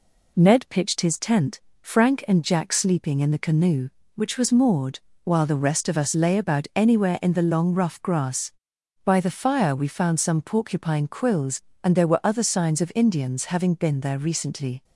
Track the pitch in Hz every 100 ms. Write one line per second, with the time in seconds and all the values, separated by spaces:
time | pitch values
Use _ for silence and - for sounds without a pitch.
0 | _ _ _ - 180 254 - 196 - -
1 | 170 - - 226 135 - - _ - 226
2 | 240 277 - 185 147 170 160 - 190 180
3 | 160 139 143 151 - 156 180 139 131 _
4 | _ - 214 - 240 247 262 160 131 -
5 | _ - - 170 151 143 139 160 - 156
6 | 143 165 170 190 208 143 143 - 220 226
7 | 190 175 180 175 170 165 175 175 175 -
8 | - 165 131 131 - _ _ _ _ _
9 | - 190 180 - 262 277 175 135 143 -
10 | 175 165 - 160 - 220 226 175 165 151
11 | 147 - 254 185 135 - - - 180 180
12 | 170 165 202 220 214 196 165 151 170 233
13 | 233 165 127 131 - 175 180 165 165 139
14 | 139 139 151 160 139 - 135 127 _